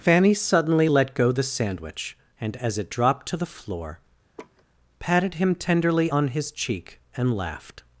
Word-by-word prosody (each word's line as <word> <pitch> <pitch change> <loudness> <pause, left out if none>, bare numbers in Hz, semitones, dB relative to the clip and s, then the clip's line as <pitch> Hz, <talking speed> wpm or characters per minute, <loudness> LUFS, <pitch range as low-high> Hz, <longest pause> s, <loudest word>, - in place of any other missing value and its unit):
Fanny 180 +4 +6
suddenly 165 -6 +3
let 135 -3 +3
go 125 -2 +3
the 135 +2 0
sandwich 100 -12 -5 0.2
and 110 +1 -5
as 120 -4 -3
it 105 -5 -5
dropped 125 +3 +1
to - - -3
the 175 0 -3
floor, 85 - -10 1.0
patted 180 - +1
him 185 +2 +2
tenderly 170 -1 +1
on 145 -1 +1
his 150 +2 -4
cheek 120 - -6 0.2
and 125 -1 0
laughed. 85 -7 -8
140 Hz, 160 wpm, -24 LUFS, 115-170 Hz, 1.0 s, Fanny